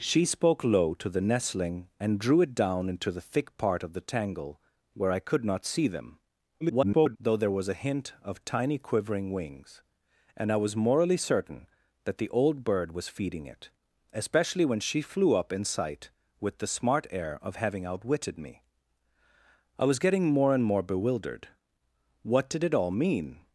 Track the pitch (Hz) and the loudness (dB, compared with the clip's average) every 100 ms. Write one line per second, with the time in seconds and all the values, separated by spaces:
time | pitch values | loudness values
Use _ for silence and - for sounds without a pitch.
0 | - 160 175 - 165 156 123 101 82 - | 2 2 2 4 2 4 4 4 4 0
1 | 101 90 101 123 - 95 87 90 90 _ | -4 0 2 2 0 -2 -4 -4 -12 _
2 | 104 104 113 160 165 123 98 92 92 90 | -2 0 4 4 4 2 2 2 -2 -2
3 | - 90 - 147 139 - 107 90 85 87 | -4 -4 -2 -4 -4 -2 0 0 -4 -8
4 | - 123 101 85 73 76 _ _ _ - | -4 -2 -2 -4 -8 -12 _ _ _ -2
5 | 95 92 - 151 110 92 - - 143 82 | 0 0 0 0 0 -2 -2 0 0 -2
6 | 58 - _ _ _ _ 160 120 101 156 | -10 -20 _ _ _ _ 0 2 4 4
7 | 151 113 113 110 104 98 95 92 139 139 | 4 2 0 2 2 0 -2 -4 -2 -4
8 | 127 - 101 95 - 120 131 147 - 113 | -6 -12 -10 -10 -6 -2 -2 -4 0 -2
9 | 104 101 95 95 78 67 67 - _ _ | 0 -4 -2 -4 -6 -12 -20 -20 _ _
10 | _ _ _ - 107 107 104 107 110 143 | _ _ _ -6 0 0 0 2 2 4
11 | 175 180 - 113 - 65 - _ _ _ | 4 0 2 0 0 -16 -18 _ _ _
12 | - - 110 120 143 143 117 95 82 85 | -8 -4 -2 2 2 2 -2 0 -2 -6
13 | - - 92 82 69 - - _ _ _ | -10 -6 -6 -6 -12 -16 -20 _ _ _
14 | _ 110 - 151 170 180 156 110 - 156 | _ -10 0 0 0 0 0 0 -2 -4
15 | - 196 190 101 - 95 104 - 80 73 | -4 0 4 4 0 -4 -4 -4 -4 -8
16 | - _ _ _ 101 - 104 - 123 147 | -16 _ _ _ -6 -4 -6 -2 0 0
17 | - 92 80 - 98 - 110 95 90 92 | -2 -6 -6 -6 -10 -4 -4 -4 -6 -8
18 | 110 147 - 80 71 - _ _ _ _ | -4 -4 -4 -10 -14 -16 _ _ _ _
19 | _ _ _ _ _ _ _ - 135 135 | _ _ _ _ _ _ _ -2 0 2
20 | 185 190 170 143 139 135 113 101 92 95 | 2 4 2 4 4 4 2 0 0 0
21 | 113 123 76 58 - _ _ _ _ _ | 0 -2 -4 -10 -16 _ _ _ _ _
22 | _ _ 110 127 135 160 170 147 90 98 | _ _ 0 0 0 -2 0 2 2 0
23 | 180 120 71 65 _ | 0 0 -4 -12 _